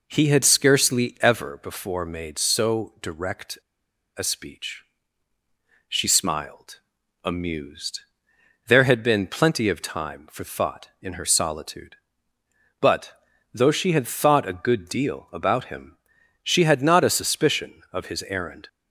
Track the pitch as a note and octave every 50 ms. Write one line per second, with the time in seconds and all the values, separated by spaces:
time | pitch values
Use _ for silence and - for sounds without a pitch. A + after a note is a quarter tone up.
0 | _ _ - - D3+ D3 C#3+ C#3 - - - - - C#3 C#3 C3+ - - C3+ B2
1 | B2 A#2 _ _ - A#2 A#2 - C#2+ C#2+ C#2+ - - F#2 - - - G2+ F2+ F2+
2 | F2 E2 E2 E2 E2 D#2 D2+ - - - - - A2 A2+ A2+ A2 G#2 - _ _
3 | - F#2+ E2 D2+ F2+ F#2 G2+ - - - - - _ _ _ _ _ _ _ _
4 | _ _ _ - G2 - - _ - C#2+ C#2 _ - - - - _ _ _ _
5 | _ _ _ _ _ _ _ _ _ _ _ _ _ _ _ _ _ _ - -
6 | - G2 - - - F#2 D#2 D2+ C#2+ C#2 - - _ - - _ _ _ _ _
7 | _ _ _ _ - F2+ F2 F2+ F2 F2 E2 D#2 C#2+ C#2+ D2 - - - - -
8 | _ _ _ _ _ _ _ _ _ _ _ _ _ - A#2 C3 C3 B2+ B2+ A2+
9 | A2 A#2+ A2 G2+ F#2+ - - - D#3 D#3+ D#3 - A2+ G2+ F2 - - - - E2+
10 | D#2 D2 C#2+ C#2+ D2+ - - - F2+ - - - G2 D2 C#2 - - _ _ _
11 | - F#2+ F2 F#2 F2 - - - F2+ D#2+ D#2 D#2 C#2+ - - - D2 _ - _
12 | _ _ _ _ _ _ _ _ _ _ _ _ _ _ _ _ - C3 F2+ D#2
13 | - - _ _ _ _ _ _ _ _ - A2+ B2 D3 D3+ - - F#3 E3 D#3
14 | A#2+ - - - - D3 D3 C#3+ A2+ F#2+ F#2 F2+ - A#2+ B2 G#2+ F2 - - A#2
15 | C#3+ B2 D2 C2+ - _ - F2 E2 F#2+ A2 B2+ - - - C2+ C2+ C#2 _ _
16 | _ _ _ _ _ _ _ _ _ - - F3 E3+ D#3 D3+ B2 C3 D#3 E3+ F3+
17 | D#3 A2 - - F#2 - - _ D#3+ C#3+ - - - - - _ _ _ - F#2
18 | F2 - E2+ - F2+ - G2 F#2 F2 D#2 C#2+ D2+ - - _ _ _ _